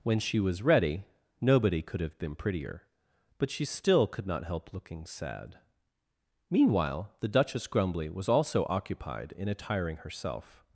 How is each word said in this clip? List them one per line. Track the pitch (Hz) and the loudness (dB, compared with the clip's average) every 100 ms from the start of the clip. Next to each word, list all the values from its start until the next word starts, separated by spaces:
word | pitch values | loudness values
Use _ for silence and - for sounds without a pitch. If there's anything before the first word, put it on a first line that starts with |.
When | 117 110 | 2 2
she | - 110 | 2 2
was | 95 90 | 2 0
ready | 127 151 82 85 - _ _ _ | 4 4 4 -2 -10 _ _ _
nobody | 120 135 110 85 | 4 6 6 0
could | - 92 | -2 -6
have | 80 _ | -6 _
been | 78 | -8
prettier, | 73 107 87 67 87 _ _ _ _ _ _ | -4 -4 -4 -6 -12 _ _ _ _ _ _
but | 135 | -4
she | - | -2
still | 147 - - 180 107 | -6 -2 4 6 4
could | - | 0
not | 95 82 | -4 -4
help | 82 82 - | -4 -6 -6
looking | 92 - 82 | -12 -10 -12
sad. | 78 - 73 52 53 - _ _ _ _ _ _ _ _ _ | -12 -10 -8 -8 -12 -18 _ _ _ _ _ _ _ _ _
Meanwhile | 185 277 98 73 69 98 _ | 4 6 4 2 -2 -8 _
the | 110 | 2
Duchess | 123 147 117 - | 2 2 -2 0
Grumbly | 113 95 85 78 | 0 2 0 -4
was | 90 95 | -4 2
also | 123 151 104 - | 2 2 0 0
occupied | 131 - - - 55 67 | -2 -4 -8 -6 -8 -10
in | - 98 | -6 -4
attiring | 101 - 101 85 78 | -4 -2 -2 -2 -6
herself. | 92 - 82 57 - - _ | -12 -8 -8 -8 -12 -20 _